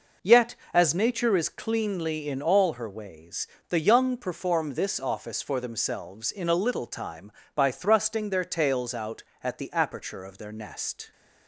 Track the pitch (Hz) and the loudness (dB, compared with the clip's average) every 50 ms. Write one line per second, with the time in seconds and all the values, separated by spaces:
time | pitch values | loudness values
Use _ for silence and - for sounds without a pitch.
0 | _ _ _ _ _ 175 226 240 226 233 - _ - - - 175 175 147 147 180 | _ _ _ _ _ 8 8 8 8 2 -6 _ -18 2 4 4 4 4 2 2
1 | 214 247 240 - 240 233 202 175 151 - _ - - 226 226 226 220 208 196 175 | 0 0 0 2 2 4 4 2 2 -2 _ -8 -4 -2 0 0 0 0 -2 -2
2 | 165 160 156 156 147 147 139 135 143 160 190 202 196 175 131 123 120 104 95 107 | -2 -2 -2 -2 -4 -4 -4 -2 0 4 4 4 4 2 0 -4 -6 -6 -6 -8
3 | 104 98 82 78 82 85 - - - _ - _ _ _ - 165 151 185 226 254 | -10 -10 -12 -16 -16 -12 -10 -10 -10 _ -12 _ _ _ -2 2 4 6 6 6
4 | 262 254 254 247 - 185 160 - - 180 175 165 156 151 127 143 185 190 - - | 4 2 -2 -4 -4 -8 -6 -4 -2 0 0 0 0 -2 -2 -2 -2 -2 -2 -4
5 | 135 131 113 104 - 117 107 - - - 139 127 117 120 113 107 - - 123 101 | -2 -4 -4 -4 -6 -8 -8 -8 -4 -2 -2 -2 -2 -4 -4 -4 -4 -4 -4 -6
6 | 87 90 98 110 117 - - 202 175 170 170 175 202 240 226 165 120 - - 120 | -6 -10 -12 -8 -8 -8 -6 -2 2 2 2 2 2 0 0 -2 -6 -6 -8 -8
7 | 107 90 82 82 92 104 _ - - _ _ - 139 135 123 - - 190 220 208 | -8 -8 -8 -10 -14 -16 _ -20 -20 _ _ 2 2 2 2 0 4 4 4 4
8 | - - - 220 214 208 190 185 175 180 - 170 156 139 135 127 123 117 - 117 | 4 -2 -4 -4 -4 -2 -2 -2 -2 -2 0 0 2 2 2 0 -2 -4 -6 -6
9 | 110 110 113 - - _ _ _ - 127 - - 139 - - 170 156 - - 104 | -6 -6 -8 -10 -14 _ _ _ -6 -6 -4 -4 -10 -4 0 0 0 0 -2 -10
10 | - - - 98 92 95 95 - 107 104 107 110 107 87 73 - - - - - | -10 -10 -10 -10 -12 -12 -12 -10 -10 -10 -8 -8 -10 -10 -10 -10 -8 -8 -10 -10
11 | - - _ _ _ _ _ _ _ | -16 -20 _ _ _ _ _ _ _